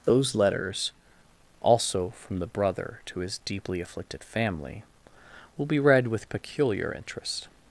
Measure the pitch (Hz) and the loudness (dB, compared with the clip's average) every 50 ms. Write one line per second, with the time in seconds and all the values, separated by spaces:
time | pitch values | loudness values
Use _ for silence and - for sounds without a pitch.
0 | _ - 117 131 135 131 - 110 101 98 92 85 87 95 101 - - - _ _ | _ 6 4 4 4 2 2 4 4 4 4 0 -4 -6 -6 -6 -6 -6 _ _
1 | _ _ _ _ _ _ _ _ _ _ _ _ - - 120 117 - - - 95 | _ _ _ _ _ _ _ _ _ _ _ _ 4 4 4 4 4 -2 -2 -2
2 | 90 92 - - - - 98 92 85 117 - 101 101 95 90 - - - - - | -4 -4 -8 -14 -10 -6 -6 -4 -4 -6 -2 0 0 0 0 -4 -10 -12 -14 -14
3 | - - - 90 90 92 - - _ - 98 98 _ - 92 87 87 - - 85 | -16 -10 -8 -8 -6 -6 -8 -10 _ -8 -8 -6 _ -6 -6 -6 -6 -8 -10 -12
4 | - _ - - - - - 110 117 107 90 78 71 65 - - - _ _ _ | -10 _ -12 -14 -14 -6 -2 -2 0 0 -2 -4 -8 -10 -12 -14 -16 _ _ _
5 | _ - - - - - - - - - _ - 147 147 156 143 139 147 135 131 | _ -20 -20 -20 -20 -20 -20 -20 -20 -16 _ -6 -2 0 0 4 6 8 8 6
6 | 127 117 110 104 - _ - 107 - - - - 147 123 101 90 82 78 - - | 6 2 -2 -4 -4 _ -8 -8 -8 -8 -2 0 0 2 2 0 -2 -4 -6 -8
7 | - - - - - - - - - - _ _ _ _ | -12 -12 -12 -10 -8 -8 -10 -10 -10 -14 _ _ _ _